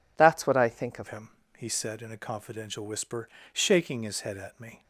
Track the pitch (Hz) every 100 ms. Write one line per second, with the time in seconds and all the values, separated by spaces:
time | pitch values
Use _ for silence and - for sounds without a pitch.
0 | _ - 160 160 - 131 117 - 120 -
1 | - 110 110 _ _ _ 117 - 113 110
2 | 113 110 - 107 - 107 107 113 104 107
3 | - 117 113 - - - - 180 - 123
4 | 110 104 113 98 95 - 113 -